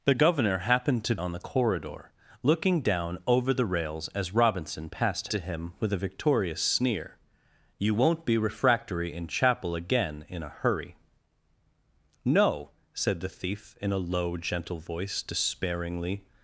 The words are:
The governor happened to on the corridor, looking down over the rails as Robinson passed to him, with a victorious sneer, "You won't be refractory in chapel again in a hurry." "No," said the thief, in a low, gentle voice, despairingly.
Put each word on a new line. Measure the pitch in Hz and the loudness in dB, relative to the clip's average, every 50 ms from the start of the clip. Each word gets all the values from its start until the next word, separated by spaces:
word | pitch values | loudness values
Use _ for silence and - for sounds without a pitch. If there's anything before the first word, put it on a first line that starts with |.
| _ | _
The | 139 135 | 2 4
governor | 120 147 165 165 151 117 104 95 92 | 6 6 4 6 4 2 2 2 0
happened | 92 117 123 123 - - 127 117 - | 4 2 2 4 4 0 0 0 0
to | - 113 87 | -2 -2 0
on | 87 90 | 0 -4
the | 87 85 | -4 -6
corridor, | - - - 131 123 113 95 82 76 73 76 - - - _ _ _ - - - | -8 -4 -2 0 2 2 0 0 -4 -8 -10 -10 -14 -18 _ _ _ -20 -18 -2
looking | - 135 165 165 - 190 180 160 | 2 2 2 2 2 0 0 2
down | 120 110 92 87 85 85 87 85 - | 2 2 2 2 0 -2 -4 -4 2
over | - 123 127 123 131 | 2 2 4 4 2
the | - - 120 | 2 2 2
rails | 98 90 85 80 78 78 80 76 - | 2 2 0 0 -2 -4 -6 -8 -6
as | - 101 95 87 | -4 -4 -4 0
Robinson | 92 113 117 117 98 92 80 - - 82 80 | 4 4 4 4 4 0 -6 -6 -8 -8 -8
passed | 82 - - 120 107 90 - - - | -10 -4 -2 -2 0 0 -4 -6 -4
to | 107 101 | -4 -4
him, | 80 92 87 80 85 85 85 _ | -2 -4 -6 -4 -6 -8 -4 _
with | 113 101 | -2 -2
a | 101 | 0
victorious | 87 95 92 - - - 151 139 117 98 87 78 - | -2 -2 -6 -6 -2 0 2 2 2 0 0 -2 -4
sneer, | - - - - 127 127 110 82 78 - - _ _ _ _ _ _ _ _ _ _ _ _ | -4 -2 0 0 0 0 0 -2 -6 -10 -16 _ _ _ _ _ _ _ _ _ _ _ _
"You | _ 101 107 107 | _ 0 2 4
won't | 107 127 160 170 160 - | 4 4 2 2 0 0
be | - 113 | 0 2
refractory | 113 107 104 - - - 127 120 113 - - 92 85 87 85 | 2 2 -2 -2 2 4 4 4 2 0 -6 -4 -4 -4 -4
in | 73 85 85 | -4 -6 -8
chapel | 80 - - 135 127 123 - - 87 85 | -6 -2 2 2 2 2 0 -4 -4 -4
again | 85 87 90 123 123 98 78 76 76 76 - | -4 -2 0 0 0 0 -2 -6 -10 -12 -10
in | - 85 78 | -8 -8 -8
a | 78 - | -8 -10
hurry." | - - 123 104 82 76 82 - _ _ _ _ _ _ _ _ _ _ _ _ _ _ _ _ _ _ _ _ _ _ _ _ _ _ | -2 0 0 0 0 -4 -10 -16 _ _ _ _ _ _ _ _ _ _ _ _ _ _ _ _ _ _ _ _ _ _ _ _ _ _
"No," | 123 147 190 208 151 85 73 73 - _ _ _ _ _ | 2 4 6 4 4 2 -2 -8 -14 _ _ _ _ _
said | - - 113 98 82 | -2 0 0 0 0
the | 90 92 | -4 -8
thief, | - - - 90 101 - - - - _ | -8 -6 -4 -4 -4 -6 -8 -20 -12 _
in | 101 101 | -2 0
a | 98 98 90 | 0 0 0
low, | 87 90 90 87 87 87 | 0 0 0 0 0 -2
gentle | 87 87 - 90 87 82 - 90 80 | -4 -4 -4 -4 -4 -4 -4 -8 -8
voice, | 78 - 82 85 98 101 - - | -6 -6 -4 -4 -4 -4 -6 -8
despairingly. | - - 87 - - - - - - 90 87 87 87 85 87 85 85 87 98 101 - _ _ _ | -8 -6 -4 -4 -4 -4 -4 -4 -2 -2 -2 -2 -2 -4 -4 -2 -2 -2 -4 -6 -8 _ _ _